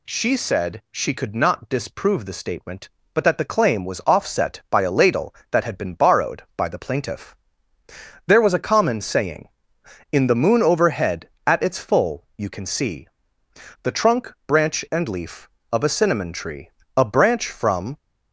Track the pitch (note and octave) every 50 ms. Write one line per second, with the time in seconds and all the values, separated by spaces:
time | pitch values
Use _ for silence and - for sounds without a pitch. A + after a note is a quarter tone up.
0 | _ - - - - A#3 C4+ A#3+ - - - F#2 F2 F2 F2+ A2 _ _ - -
1 | - D3+ C3+ - C3 G#2+ G2+ A2+ C#3 F3+ E3+ - - _ B2+ B2 - - _ -
2 | - G3 G#3 C#3 G2+ F#2+ F2+ - - G#2 F2+ - _ F2+ F2+ G2+ - - _ _
3 | _ _ _ D#3 - E3+ D3 - - - - - A#3 F#3 A#2+ G2+ F#2 F2+ F#2 -
4 | - - E3+ G3 - - - - E2+ D2 - - _ _ - G#2 F#2+ F2+ F2+ B2+
5 | F#3 F#3+ C3 F2 - - _ - _ _ - A2+ - A#2 G2+ - G2+ F#2 F2 _
6 | C#3 F3 E3 A2 D#2+ A1 B1 - - _ _ - F#2 E2+ E2+ F2 - - B2+ C#3+
7 | C3+ - C#2+ - - - _ _ _ _ _ _ _ _ _ _ _ - - -
8 | - - - - _ - G3 A#3 A3 G3+ F3 F3 - - G#3+ G#3+ G3 C#3+ A2+ G#2+
9 | - - - C#3 G#2 F2 D2+ - - - _ _ _ _ _ _ _ - - -
10 | - _ - C#3 C3 B2 A#2+ A#2 C3+ F#3+ A#3 A#3 G3+ D#3 F3 D#3 E3+ E3 C#3+ C#3
11 | C#3 G2+ F2 E2 - _ _ _ _ C#3 E3 - - F#3 F3+ - - - G#3+ D#3+
12 | G2+ E2 D2+ C#2+ _ _ _ - G#2 G2 - - F#2+ - - - C#3 A2 E2 C2+
13 | - _ _ _ _ _ _ _ _ _ _ - - - - _ _ B2+ - -
14 | - A3+ A#3 B3 - - - _ _ - C#3 D#3 D#3 D#3 - - - - D#3+ E3+
15 | F3 B2 F#2+ F2+ E2+ D#2+ - - - _ _ _ _ _ A#2 A2+ C3 D3 - -
16 | A3 G3+ D3+ G#2 F2+ E2+ E2 - - E2 D2+ C#2+ - _ _ _ _ _ _ -
17 | B2+ G#2+ - C3 E3 A3+ A#3+ A3 - - - - - A2 F#2+ F2 F#2 A#2 D3 _
18 | _ _ _ _ _ _